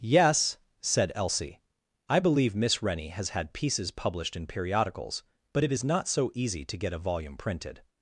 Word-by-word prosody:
"Yes," 155 Hz, +5 st, +6 dB, 0.2 s
said -, -, +3 dB
Elsie. -, -, -2 dB, 0.5 s
"I 170 Hz, -, +6 dB
believe 140 Hz, -, +4 dB
Miss 115 Hz, +2 st, +3 dB
Rennie 85 Hz, -7 st, -3 dB
has 95 Hz, +2 st, -4 dB
had 80 Hz, -3 st, -5 dB
pieces 120 Hz, -, -1 dB
published 85 Hz, -2 st, -4 dB
in 85 Hz, -2 st, -8 dB
periodicals, 95 Hz, +2 st, -2 dB, 0.3 s
but 145 Hz, -, +2 dB
it 150 Hz, -3 st, +3 dB
is 130 Hz, -1 st, 0 dB
not 170 Hz, +7 st, +1 dB
so 140 Hz, -7 st, +2 dB
easy 115 Hz, -, -2 dB
to -, -, -6 dB
get 90 Hz, -, -3 dB
a 85 Hz, -, -6 dB
volume 80 Hz, -6 st, -4 dB
printed." -, -, -7 dB
105 Hz, 180 wpm, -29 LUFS, 85-140 Hz, 0.5 s, Yes